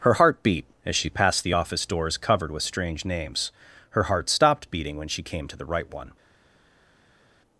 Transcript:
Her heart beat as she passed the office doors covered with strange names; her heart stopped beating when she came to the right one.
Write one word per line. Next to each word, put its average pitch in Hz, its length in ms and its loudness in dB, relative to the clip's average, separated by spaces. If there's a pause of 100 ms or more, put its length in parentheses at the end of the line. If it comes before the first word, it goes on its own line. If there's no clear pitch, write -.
Her 117 140 6
heart 165 300 4
beat 85 220 2 (200)
as - 100 -2
she 80 140 -2
passed 95 340 2
the 87 120 0
office 85 340 -2
doors 82 320 -4
covered 90 320 0
with 78 100 -8
strange 85 420 -4
names; 87 480 -6 (420)
her 104 100 2
heart 90 260 0
stopped - 400 2
beating 73 280 -6
when 78 120 -8
she - 140 -8
came 78 240 -8
to - 100 -14
the - 80 -12
right 82 260 -4
one. 67 200 -14 (1500)